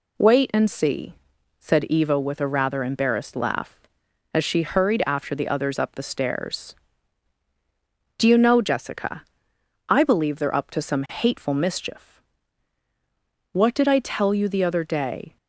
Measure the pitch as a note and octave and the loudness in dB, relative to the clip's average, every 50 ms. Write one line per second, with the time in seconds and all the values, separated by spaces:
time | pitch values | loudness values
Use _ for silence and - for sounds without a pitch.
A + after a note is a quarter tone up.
0 | _ _ _ _ G3 G#3+ A#3+ C4+ C4+ - - G#3+ A3 G#3 - - - D3 B2+ - | _ _ _ _ 4 6 6 4 2 2 2 0 2 0 0 -2 -2 -2 -2 -4
1 | - - - _ _ _ _ _ _ _ _ _ - - E3 D#3 - - D#3 D#3+ | -8 -14 -18 _ _ _ _ _ _ _ _ _ -2 0 0 0 2 2 0 0
2 | D#3 D3 D3 C#3+ C3+ C#3 C#3+ - C#3+ C#3 C#3 C#3 C3+ C3+ C#3 C#3 B2 B2+ C#3 - | 2 2 0 -2 -2 -4 -4 -4 -4 -2 0 0 -2 -2 -2 -4 -4 -4 -4 -2
3 | C3+ C3 A#2 G#2+ - - - B2+ B2 A2+ - - - - _ _ _ _ _ _ | -2 0 0 -2 -4 -6 -6 -4 -4 -2 -2 -4 -6 -10 _ _ _ _ _ _
4 | _ _ _ _ _ _ - D#3+ - - - E3+ D#3 - - F#3+ F#3 G3+ A3+ A3+ | _ _ _ _ _ _ -2 -2 -2 0 -2 -2 -2 0 0 2 2 2 0 -2
5 | - - C#3+ C#3+ - - C#3 C#3 C#3+ - C#3 C#3 C#3 C#3 C3+ - C3 - _ - | -2 -2 -4 -4 -6 -6 -6 -6 -2 -4 -2 -2 -2 -4 -2 -2 -4 -4 _ -12
6 | C#3 - - - C3+ B2 - - - - - - - - - _ _ _ _ _ | -10 -8 -6 -4 -4 -4 -4 -6 -6 -8 -10 -12 -14 -18 -20 _ _ _ _ _
7 | _ _ _ _ _ _ _ _ _ _ _ _ _ _ _ _ _ _ _ _ | _ _ _ _ _ _ _ _ _ _ _ _ _ _ _ _ _ _ _ _
8 | _ _ _ - - A3+ A#3 A#3 A#3 A#3+ A#3+ A#3+ G#3 - C3+ - - - - - | _ _ _ 0 4 6 6 6 6 6 6 4 2 0 -4 -4 -4 -10 -10 -8
9 | - - - D#3+ _ _ _ _ _ _ _ _ _ _ _ _ _ - F#3+ B3 | -8 -8 -8 -10 _ _ _ _ _ _ _ _ _ _ _ _ _ 0 2 4
10 | D#4 D4+ A#3 E3 D#3 D3+ C#3+ D3 D3 C#3 - C#3+ - _ - D#3 D3 - D3 C#3 | 4 4 4 2 2 -2 -2 -2 -2 0 0 -2 -4 _ -6 -6 -2 0 -2 -2
11 | C3+ - - - - - - - - - C#3+ C#3 D#3 F#3 - - - - - - | -2 -4 -6 0 0 0 0 0 -4 -2 -2 0 0 -2 -2 -4 -8 -10 -12 -12
12 | _ _ _ _ _ _ _ _ _ _ _ _ _ _ _ _ _ _ _ _ | _ _ _ _ _ _ _ _ _ _ _ _ _ _ _ _ _ _ _ _
13 | _ _ _ _ _ _ _ _ _ _ _ F3+ G#3 A#3+ - - C#4 C#4 C#4 C#4 | _ _ _ _ _ _ _ _ _ _ _ 2 2 2 2 2 2 4 2 2
14 | - - - - G#3 G3 G#3 G3+ G3+ G3+ F#3+ F#3+ F#3 F3 E3+ F3 D#3+ - D#3+ D3 | 0 -4 -4 0 0 0 2 0 -2 -2 0 0 -2 0 0 -2 -4 -2 -4 -4
15 | C#3 B2+ - - - E3 _ _ _ | -2 -4 -6 -8 -12 -16 _ _ _